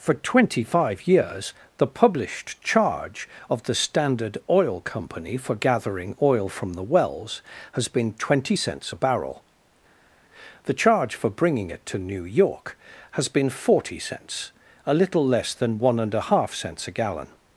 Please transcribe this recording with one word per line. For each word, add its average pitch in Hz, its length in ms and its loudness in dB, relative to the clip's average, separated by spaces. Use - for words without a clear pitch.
For 160 140 2
twenty - 480 2
five 127 420 0
years 147 480 2
the 147 80 4
published - 760 0
charge 95 640 0
of 123 140 -2
the 120 100 -2
Standard 123 640 -2
Oil 151 320 2
Company 87 560 -8
for 131 180 -4
gathering 104 680 -2
oil 120 260 2
from 95 240 -8
the 92 160 -8
wells 110 540 0
has 127 140 -2
been 113 260 -2
twenty 143 420 2
cents - 400 -4
a - 40 -10
barrel. 95 500 -2
The 135 120 -2
charge 196 380 2
for - 140 0
bringing 110 420 0
it - 140 -14
to - 120 -6
New 95 260 -6
York 131 540 0
has 143 140 -2
been 135 220 2
forty 143 480 0
cents, - 540 -10
a 139 80 2
little 175 320 2
less 120 300 0
than 113 240 -2
one 120 180 4
and 110 160 -2
a 107 80 0
half 151 320 2
cents - 320 -8
a 90 60 -10
gallon. 90 380 -4